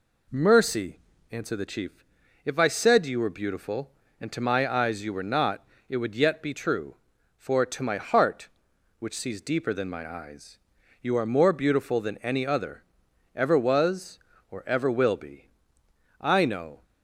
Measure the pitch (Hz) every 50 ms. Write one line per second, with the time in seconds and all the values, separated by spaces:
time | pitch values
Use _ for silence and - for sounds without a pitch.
0 | _ _ _ _ _ _ - 131 151 196 226 233 - - - 113 95 85 - _
1 | _ _ _ _ _ _ - 117 107 - 117 101 98 - - 113 95 82 _ _
2 | _ _ _ _ _ _ _ _ _ 151 139 160 165 156 - - - 226 240 226
3 | 165 139 123 120 117 104 87 98 104 101 95 87 - - 104 123 143 - _ _
4 | _ _ _ _ 113 107 - 120 120 123 120 127 135 123 123 123 120 117 113 101
5 | 101 107 98 92 95 101 127 151 143 107 98 - _ _ _ _ _ _ 131 123
6 | 117 113 101 113 143 156 156 - - 151 131 - - 170 139 92 76 69 - _
7 | _ _ _ _ _ _ _ _ _ - 135 131 123 - - - 135 120 104 95
8 | - - - 226 160 107 - - - _ _ _ _ _ _ _ _ _ _ _
9 | 113 110 - - - 131 110 95 _ - 156 165 160 - 104 95 95 92 87 85
10 | 82 80 85 85 78 73 73 73 - - - _ _ _ _ _ _ _ _ _
11 | - 123 123 120 113 110 120 139 165 190 175 131 135 143 139 135 - - 123 117
12 | 107 107 101 - - 120 131 135 131 135 147 131 92 76 - - _ _ _ _
13 | _ _ _ _ _ _ _ - 131 135 170 143 113 123 135 143 156 175 190 185
14 | - - - _ _ _ _ _ _ _ 101 95 - - 123 131 127 135 120 120
15 | 131 113 98 78 73 71 69 69 _ _ _ _ _ _ _ _ _ _ _ _
16 | _ _ _ _ - 147 180 196 180 127 104 90 85 78 71 - _ _ _ _